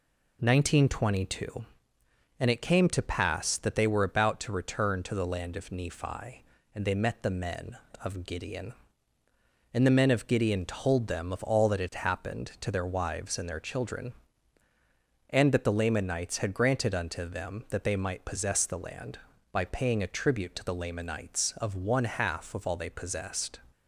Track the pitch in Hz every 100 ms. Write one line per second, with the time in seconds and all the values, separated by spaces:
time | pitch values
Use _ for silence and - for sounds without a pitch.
0 | _ _ _ _ 113 131 143 151 139 -
1 | 110 98 95 - - - 113 _ _ _
2 | _ _ _ _ 120 120 - 175 180 -
3 | - - 90 78 - - 107 - 110 104
4 | 95 107 107 - - 95 - - 104 92
5 | 90 101 90 90 87 90 - 92 87 -
6 | - - 120 - _ _ _ 107 101 98
7 | 110 - 104 92 87 - 90 120 _ -
8 | 95 95 92 87 90 90 95 - _ _
9 | _ _ _ _ _ _ _ 120 131 131
10 | 131 117 - 117 113 98 87 - 135 135
11 | 110 85 85 95 - 110 107 98 90 -
12 | 95 90 101 110 120 - - 95 90 92
13 | 85 82 90 - 87 80 - 127 120 -
14 | 123 - _ _ _ _ _ _ _ _
15 | _ _ _ 131 143 131 123 104 110 107
16 | 95 85 87 - 104 98 123 135 110 92
17 | 85 - 85 90 90 101 - 101 107 98
18 | 95 92 - 92 98 98 - 87 - 87
19 | 85 - - _ _ 98 92 - 127 113
20 | 90 - 147 131 87 - - 90 87 85
21 | 85 80 - - - - 110 95 95 127
22 | 117 - 107 80 - 107 - 85 82 -
23 | 90 82 95 - - - - _